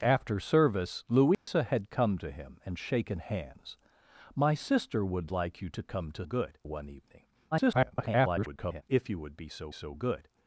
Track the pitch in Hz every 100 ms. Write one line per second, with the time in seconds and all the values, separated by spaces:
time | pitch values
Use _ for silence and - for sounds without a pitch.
0 | 120 131 - 101 - 160 151 98 87 -
1 | - 120 139 196 - 170 120 120 101 -
2 | 113 92 78 69 69 - - 87 - 123
3 | - 92 - 101 67 - - - _ _
4 | _ - - - 147 151 - 269 - 113
5 | 95 90 80 92 87 - 90 - - 98
6 | 80 78 82 123 85 _ 76 76 71 69
7 | _ - _ _ _ 160 262 - - -
8 | 110 113 107 87 101 71 90 78 - 131
9 | - 92 76 76 78 - 78 73 78 73
10 | 123 76 - _